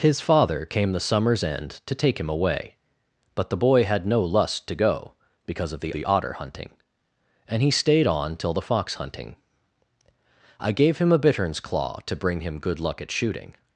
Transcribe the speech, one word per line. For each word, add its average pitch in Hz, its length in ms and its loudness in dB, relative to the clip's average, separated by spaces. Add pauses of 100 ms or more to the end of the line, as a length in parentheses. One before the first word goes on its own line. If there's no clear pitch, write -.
His 156 180 4
father 85 460 2
came 101 280 0
the 90 140 -2
summer's 110 360 2
end 78 420 -6
to - 80 -6
take 131 260 0
him 78 80 -4
away, 78 460 -2 (640)
but - 160 -2
the 98 120 0
boy 127 200 6
had 101 200 0
no 104 200 2
lust 90 420 0
to - 100 -8
go, 101 380 0 (320)
because 85 280 -4
of 73 60 -10
the 78 140 -6
the 76 140 -6
otter 92 300 0
hunting, - 340 -12 (800)
and 113 140 0
he 143 80 4
stayed 151 360 4
on 80 300 0
till 85 160 -2
the 87 160 -4
fox 107 280 -2
hunting. 67 400 -12 (1200)
I 107 140 0
gave 151 240 4
him 170 160 4
a 160 40 4
bittern's 117 440 2
claw - 420 -4
to - 120 -4
bring 87 260 -2
him 78 180 -6
good 87 180 -4
luck 80 220 -4
at - 100 -12
shooting. - 460 -6 (200)